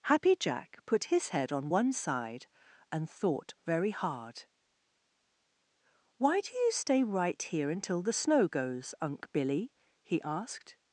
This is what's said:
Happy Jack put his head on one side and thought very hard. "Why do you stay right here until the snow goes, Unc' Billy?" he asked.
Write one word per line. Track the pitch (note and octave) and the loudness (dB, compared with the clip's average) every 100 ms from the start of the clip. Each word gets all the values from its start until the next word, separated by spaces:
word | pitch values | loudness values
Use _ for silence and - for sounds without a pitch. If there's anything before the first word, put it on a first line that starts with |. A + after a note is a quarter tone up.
Happy | - D4+ F#4 | 4 4 6
Jack | F#4+ E3+ - - - | 4 2 -2 -8 -20
put | - G#3+ | -2 0
his | - F4 - | 2 0 2
head | D#3+ C3 | -2 0
on | C#3+ D3 | -2 2
one | F3+ B3+ | 2 2
side | B3+ - C3 A2+ A#2+ - _ - - _ | 0 -2 -4 -4 -10 -16 _ -20 -20 _
and | D#3 D#3 | -4 -4
thought | - G3 C#3+ - - | -2 0 0 -6 -12
very | - E3 G3+ | -2 0 0
hard. | G3+ F3+ B2+ A#2 - - _ _ _ _ _ _ _ _ _ _ _ _ _ _ _ _ _ | -2 -4 -4 -10 -16 -20 _ _ _ _ _ _ _ _ _ _ _ _ _ _ _ _ _
"Why | B3 F#4+ | 4 4
do | - | 0
you | B4 A#4+ | 0 0
stay | - - C4+ | 0 2 2
right | A#3 F#3+ F3 - | 2 0 0 -2
here | - E3 C#3+ | -4 -2 -2
until | F3 - F3 | -4 -2 -2
the | F#3+ | -2
snow | - - D4+ F3+ | -2 2 4 4
goes, | C#3+ B2+ B2+ - - | 0 -2 -6 -10 -6
Unc' | D#3 C#3+ - | -6 -6 -4
Billy?" | D3+ C3+ C#3+ A#3+ _ _ _ | -2 0 0 -4 _ _ _
he | _ E3+ | _ -4
asked. | D3+ D#3 A#3 - - - _ | -2 -6 -6 -14 -16 -20 _